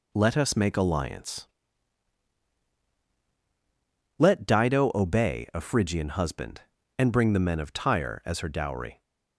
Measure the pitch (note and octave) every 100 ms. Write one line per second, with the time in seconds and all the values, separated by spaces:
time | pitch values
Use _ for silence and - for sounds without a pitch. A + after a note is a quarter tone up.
0 | _ G#2 G#2+ D3+ C#3 - G2+ G2+ F#2 D#2
1 | B1+ G1+ - - - _ _ _ _ _
2 | _ _ _ _ _ _ _ _ _ _
3 | _ _ _ _ _ _ _ _ _ _
4 | _ _ E3 G3+ G#2 G#2+ B2 C3+ C#3 G#2
5 | F#2 G#2+ A2 A#1+ A#1 E2+ - A#2+ F2 E2+
6 | D2 E2+ E2+ - A#1 A1 _ _ _ -
7 | C3 A#2 A2+ G2 F2+ E2 D2 - C#3+ G#2+
8 | C2 A1 - E2+ E2+ D#2 D2 B1+ A#1 -
9 | _ _ _